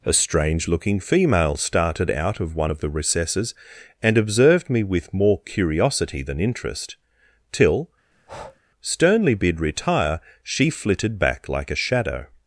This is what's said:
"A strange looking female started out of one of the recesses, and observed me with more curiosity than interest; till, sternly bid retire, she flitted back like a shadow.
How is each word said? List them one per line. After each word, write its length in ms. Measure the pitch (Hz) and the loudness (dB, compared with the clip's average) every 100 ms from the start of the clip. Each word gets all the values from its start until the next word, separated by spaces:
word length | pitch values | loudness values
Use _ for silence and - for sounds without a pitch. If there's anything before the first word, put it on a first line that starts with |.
"A 100 | - | 0
strange 540 | - - 82 76 80 82 | 0 2 0 2 0 0
looking 320 | 85 104 101 | -2 0 -2
female 560 | - 170 175 92 78 | 2 2 4 2 2
started 540 | 71 - 92 85 80 90 | -2 -2 0 0 -2 -2
out 300 | 69 85 110 | -2 -4 -4
of 160 | 82 | -6
one 160 | 80 78 | -4 -4
of 100 | 78 | -2
the 100 | 80 | -4
recesses, 640 | 76 76 85 82 92 113 - - - - _ | -4 -2 -2 -2 -4 -6 -10 -20 -20 -20 _
and 160 | 113 110 | 2 2
observed 540 | 107 107 139 175 - | 2 4 6 6 2
me 140 | 120 | -2
with 280 | 98 90 - | 0 -2 -2
more 300 | 95 101 98 | 2 2 2
curiosity 800 | - - 87 78 131 - 80 69 | -2 -2 0 2 0 0 -4 -6
than 160 | 69 71 | -6 -2
interest; 560 | 107 120 62 50 - - _ _ _ _ _ | -2 -2 -8 -10 -14 -18 _ _ _ _ _
till, 400 | - 90 95 165 _ _ _ _ - - _ _ _ | 2 4 4 -4 _ _ _ _ -16 -16 _ _ _
sternly 540 | - - 165 226 185 | -10 2 4 4 2
bid 260 | 104 90 82 | 2 0 0
retire, 580 | 78 - - 170 76 80 - _ | -2 -2 -2 0 0 -2 -8 _
she 280 | - - 156 | -10 0 0
flitted 480 | - 107 92 110 104 | 0 -2 0 -2 0
back 280 | 67 62 - | -2 -2 -6
like 240 | 69 71 | -6 -4
a 100 | 73 | -6
shadow. 460 | - 123 110 64 65 - | -2 -2 -2 -6 -12 -20